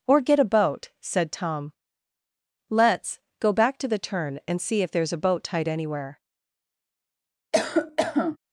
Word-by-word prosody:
"Or 285 +3 +7
get 290 +2 +4
a 280 - +7
boat," 220 - +2
said 170 -4 -1
Tom. 155 -5 -5 1.0
"Let's 225 -3 +3 0.2
go 215 -2 +3
back 230 +6 +3
to 265 - -2
the 220 -4 -1
turn 155 -9 -5
and 175 0 -2
see 205 +5 0
if 180 - -1
there's 165 -1 -1
a 165 - -6
boat 185 -2 +1
tied 165 -3 -3
anywhere." 150 -3 -5
180 Hz, 140 wpm, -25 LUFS, 160-225 Hz, 1.0 s, Or